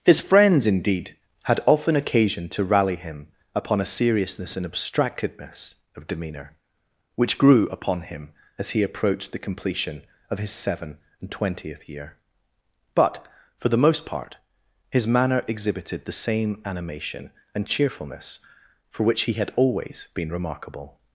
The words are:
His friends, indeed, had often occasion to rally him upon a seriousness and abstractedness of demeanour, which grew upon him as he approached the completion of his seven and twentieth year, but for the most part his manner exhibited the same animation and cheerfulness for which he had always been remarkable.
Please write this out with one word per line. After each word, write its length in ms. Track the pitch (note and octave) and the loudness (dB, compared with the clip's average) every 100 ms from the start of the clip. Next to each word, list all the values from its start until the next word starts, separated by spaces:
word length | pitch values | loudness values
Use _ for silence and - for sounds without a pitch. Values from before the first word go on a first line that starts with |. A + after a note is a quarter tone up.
His 160 | - D#3+ | 6 6
friends, 460 | - G3 G3+ E3 | 6 6 6 6
indeed, 500 | A2 F#2+ G2 F#2 - - _ _ | 4 2 0 -2 -4 -18 _ _
had 160 | - A#2+ - | 0 2 4
often 280 | D3+ E3 | 4 4
occasion 540 | D3+ - A#2 G#2+ - E2+ | 0 2 2 2 0 -4
to 140 | - | -4
rally 320 | F#2+ G2+ G2 | 2 2 2
him 320 | F2 E2+ D2+ D2 _ _ | -4 -10 -12 -16 _ _
upon 260 | G#2+ - G2+ | -8 -2 0
a 60 | |
seriousness 720 | F#2+ - A#2+ A2 F#2 - F2+ F#2 | 2 2 2 2 0 -2 -2 -2
and 80 | |
abstractedness 1080 | F2 - - - C3 - - - D2 - - - _ | -2 -4 -2 0 -2 -4 -8 -8 -14 -8 -8 -10 _
of 120 | - D#2 | -18 -10
demeanour, 480 | E2 E2 D2 C#2+ _ _ _ _ _ _ | -8 -8 -10 -16 _ _ _ _ _ _
which 260 | - A#2+ - | -2 -2 4
grew 300 | C#3 B2+ F#2+ | 6 6 4
upon 360 | - - F2+ | -2 -4 -4
him 260 | F2 D#2+ D2 _ _ - | -6 -12 -14 _ _ -2
as 120 | - | 0
he 120 | A2 | 2
approached 500 | G2 - G#2 F#2+ - | -2 0 0 0 -4
the 60 | - | -6
completion 640 | - F#2 F#2+ F2+ - D2+ _ _ _ | -8 -4 -4 -4 -6 -8 _ _ _
of 100 | G#2 | -4
his 120 | G#2+ | 0
seven 480 | - - F2 D2+ D2+ _ _ | 2 2 -2 -8 -14 _ _
and 100 | F#2+ | -12
twentieth 580 | - G2 F2 D#2+ C#2+ - | -4 -4 -4 -10 -12 -14
year, 280 | C#2+ D2 _ _ _ _ _ _ _ _ | -12 -14 _ _ _ _ _ _ _ _
but 340 | - A#2 - - _ _ _ | 2 2 0 -20 _ _ _
for 120 | A#2+ | 0
the 80 | A#2 | 4
most 280 | D3 D#3 | 4 2
part 320 | - D2 - - _ _ _ _ _ | -4 -10 -10 -20 _ _ _ _ _
his 160 | B2+ G#2+ | 0 2
manner 360 | B2 B2+ B2+ - | 2 2 0 -2
exhibited 580 | A2 G#2+ F#2 - F2 | -4 -2 -4 -8 -8
the 80 | - | -2
same 480 | - - A2 G#2+ G2+ | 0 2 0 -2 -4
animation 680 | G2+ F#2 E2+ D2+ - B1+ - _ _ | -6 -6 -8 -8 -10 -10 -14 _ _
and 120 | - G2 | -6 -4
cheerfulness 720 | - C#3+ - C#2+ - - - _ _ _ _ _ | 0 0 -2 -12 -8 -8 -8 _ _ _ _ _
for 140 | - | 0
which 180 | G#2+ A2+ | 0 2
he 120 | - | -2
had 180 | G#2+ G#2 - | -2 -2 2
always 520 | C3 G2 - - - | 2 0 -6 -10 -8
been 160 | - D#2+ | -8 -4
remarkable. 680 | F2 F2 D2 - C#2+ C#2 _ _ | -4 -4 -6 -12 -14 -14 _ _